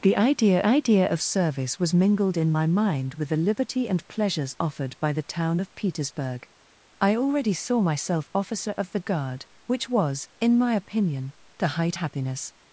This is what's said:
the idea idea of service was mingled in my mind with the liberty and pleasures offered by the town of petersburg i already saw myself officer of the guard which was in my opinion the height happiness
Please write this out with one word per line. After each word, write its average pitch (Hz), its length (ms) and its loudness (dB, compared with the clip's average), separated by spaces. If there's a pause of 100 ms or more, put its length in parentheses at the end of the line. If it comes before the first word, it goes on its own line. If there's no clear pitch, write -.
the 196 160 4
idea 208 480 4
idea 214 460 4
of 165 100 0
service 143 600 -2
was 170 120 0
mingled 190 440 4
in 160 160 2
my 156 140 2
mind 160 480 0
with 151 160 -6
the 156 60 2
liberty 220 520 0
and 185 180 -2
pleasures 180 540 -2
offered 143 400 -4
by 151 100 0
the 147 140 -2
town 165 340 -2
of 190 160 -6
petersburg 139 760 -4 (520)
i 202 160 2
already 269 380 0
saw 240 260 -2
myself 165 540 -2
officer 202 420 -4
of 190 140 -4
the 196 100 -4
guard 139 460 -4 (180)
which 247 240 -4
was 156 400 0 (120)
in 240 180 4
my 240 160 2
opinion 160 580 -2 (240)
the 160 240 -2
height 170 160 0
happiness 135 600 -6 (180)